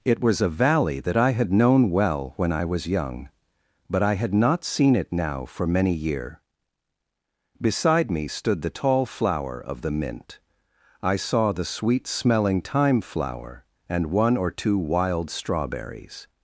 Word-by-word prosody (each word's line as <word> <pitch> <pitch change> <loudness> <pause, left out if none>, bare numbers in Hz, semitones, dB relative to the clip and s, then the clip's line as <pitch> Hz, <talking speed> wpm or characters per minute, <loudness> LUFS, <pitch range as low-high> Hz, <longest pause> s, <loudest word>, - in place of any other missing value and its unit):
It 120 -3 +2
was 115 -4 +2
a - - +3
valley 125 - +2
that 90 - -3
I 120 +3 +5
had 120 -6 -1
known 120 +2 +6
well 75 -9 0
when 85 -2 0
I 85 +1 -2
was 85 -1 -3
young, 70 -8 -4 0.6
but - - 0
I 105 0 +2
had 100 0 -3
not 135 +12 +3
seen 140 -5 +4
it 95 - -2
now 75 -7 -3
for 85 - -5
many 90 +2 +2
year. 75 -6 -5 1.2
Beside 160 +8 +2
me 75 -4 -3
stood 75 - -2
the 85 - -3
tall 130 -1 +1
flower 80 - -3
of - - -10
the 80 - -3
mint; 75 -1 -6 0.6
I 95 +1 +1
saw 110 0 +1
the 90 -2 -5
sweet 120 +4 -1
smelling 105 -6 +2
thyme 140 -2 +2
flower - - -8 0.2
and 85 -2 -1
one 110 +9 +2
or 90 -2 -1
two 105 +2 -1
wild 85 -1 -1
strawberries. - - -6
95 Hz, 165 wpm, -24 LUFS, 80-115 Hz, 1.2 s, known